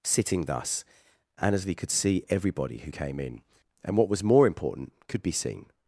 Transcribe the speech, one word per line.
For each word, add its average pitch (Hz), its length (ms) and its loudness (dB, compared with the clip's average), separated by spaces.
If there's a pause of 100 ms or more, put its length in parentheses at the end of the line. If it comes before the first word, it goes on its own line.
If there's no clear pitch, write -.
Sitting 92 420 2
thus, 64 380 -4 (540)
Annesley 98 380 0
could - 160 -6
see 98 380 2
everybody 82 500 0
who 78 120 -10
came 69 300 -6
in, 64 220 -8 (420)
and 101 140 0
what 107 120 4
was 101 140 -2
more 123 240 6
important 67 460 -4 (140)
could - 160 -6
be 87 100 -2
seen. 50 360 -6 (180)